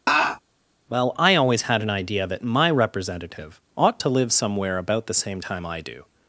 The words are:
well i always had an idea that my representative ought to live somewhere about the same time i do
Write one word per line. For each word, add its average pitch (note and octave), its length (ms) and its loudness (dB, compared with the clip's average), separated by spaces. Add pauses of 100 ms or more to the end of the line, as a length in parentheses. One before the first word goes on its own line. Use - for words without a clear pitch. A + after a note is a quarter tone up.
(920)
well B2 280 2
i F3+ 160 6
always B2+ 280 4
had A2 200 0
an G#2+ 80 -2
idea G2 360 -2
that F2+ 160 -6
my C3 280 2
representative F2+ 880 -2 (160)
ought F3 240 2
to D3+ 100 -2
live B2+ 220 2
somewhere G2 460 0
about G#2 300 -2
the - 60 -4
same F#2+ 280 -4
time F2+ 260 -6
i E2+ 160 -6
do C2 240 -14 (240)